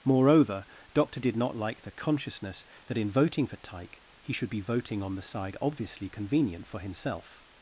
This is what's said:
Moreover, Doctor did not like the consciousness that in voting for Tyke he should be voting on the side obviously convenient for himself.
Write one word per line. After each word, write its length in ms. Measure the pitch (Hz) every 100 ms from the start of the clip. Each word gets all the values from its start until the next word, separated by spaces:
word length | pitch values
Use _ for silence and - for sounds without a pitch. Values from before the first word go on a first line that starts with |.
Moreover, 600 | 135 131 131 160 117 98 - - -
Doctor 240 | 147 147 139
did 180 | 127 113
not 180 | 123
like 280 | 117 107 -
the 80 | 101
consciousness 720 | - - 151 - - 98 90 - - -
that 100 | 113
in 120 | 104
voting 360 | 131 160 156
for 140 | 131 -
Tyke 440 | - 87 87 - - -
he 100 | -
should 200 | - 107
be 100 | 110
voting 420 | 95 120 - 104
on 140 | 98 98
the 60 |
side 340 | - 104 95 -
obviously 500 | 139 151 107 - 98
convenient 560 | - 104 147 123 85 -
for 140 | 101
himself. 640 | 98 87 139 85 - - - -